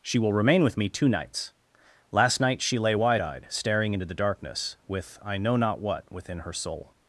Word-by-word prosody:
She -, -, -1 dB
will 110 Hz, -3 st, +2 dB
remain 115 Hz, -, +6 dB
with 130 Hz, -8 st, +2 dB
me 105 Hz, -2 st, 0 dB
two 105 Hz, +8 st, +2 dB
nights. 110 Hz, -, -3 dB, 0.6 s
Last 125 Hz, 0 st, +5 dB
night 130 Hz, -1 st, +2 dB
she 125 Hz, -, +1 dB
lay 110 Hz, -1 st, +2 dB
wide 115 Hz, 0 st, +3 dB
eyed, -, -, -7 dB
staring 105 Hz, 0 st, 0 dB
into 95 Hz, -2 st, -3 dB
the 95 Hz, +2 st, -10 dB
darkness, 100 Hz, -1 st, -3 dB
with 95 Hz, -2 st, -8 dB
I 100 Hz, -1 st, -4 dB
know 115 Hz, +5 st, +1 dB
not 110 Hz, -4 st, +1 dB
what 105 Hz, -, -5 dB
within 90 Hz, -1 st, -11 dB
her 80 Hz, -, -11 dB
soul. -, -, -7 dB
105 Hz, 210 wpm, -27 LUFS, 100-120 Hz, 0.6 s, remain